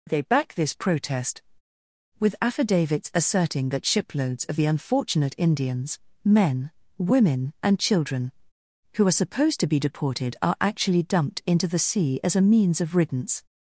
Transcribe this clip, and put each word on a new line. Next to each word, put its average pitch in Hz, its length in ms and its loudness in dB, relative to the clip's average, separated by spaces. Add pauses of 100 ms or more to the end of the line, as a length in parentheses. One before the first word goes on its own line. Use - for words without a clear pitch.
They 151 140 -2
back 262 340 0
this 160 180 -2
protest 139 680 -4 (760)
with 214 220 0
affidavits 180 720 0
asserting 160 540 0
that 131 160 -4
shiploads 131 600 -2
of 156 120 -6
the 156 100 2
unfortunate 156 720 0
Indians, 135 640 -2 (260)
men, 160 460 2 (260)
women 175 640 2
and 202 180 2
children, 135 520 -2 (640)
who 208 120 4
are 180 40 2
supposed 285 480 0
to 165 80 2
be 151 120 0
deported 135 640 -4
are 175 180 0
actually 190 440 0
dumped 170 420 -2
into 175 220 0
the 170 120 -2
sea 143 440 -2
as 180 120 -2
a 190 60 2
means 196 400 4
of 170 140 -4
riddance. 143 480 -2 (180)